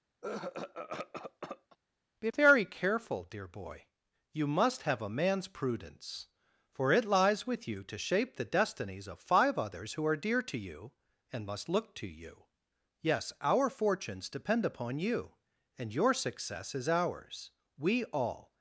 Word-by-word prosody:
Be 225 0 -1
very 285 -7 +9
careful, 195 - -2
dear 100 +1 -12
boy. 85 - -14 0.5
You 155 -1 -1
must 215 - +2
have 135 -7 0
a 100 - -4
man's 185 - 0
prudence, 130 - -6 0.4
for 135 +1 0
it 240 - +6
lies 205 +2 +4
with 245 - -4
you 100 -3 -6
to - - -10
shape - - 0
the - - -3
destinies 100 0 -1
of 95 - -12
five 250 +9 +4
others 105 +1 -5
who 155 0 -2
are 155 0 +3
dear 230 +10 +1
to 135 - -6
you, 95 -3 -12 0.4
and 105 - -7
must 100 +8 -7
look 210 +3 -1
to 105 - -7
you. 80 -2 -16 0.6
Yes, - - 0
our 270 0 +4
fortunes 190 - -2
depend 210 +11 0
upon 120 +3 -3
you, 225 +7 -2 0.4
and 115 -5 -8
your 255 - +4
success 260 - -5
is 135 +3 -4
ours. 170 0 -1 0.3
We 210 - +1
all - - -4
165 Hz, 150 wpm, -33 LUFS, -, 0.6 s, very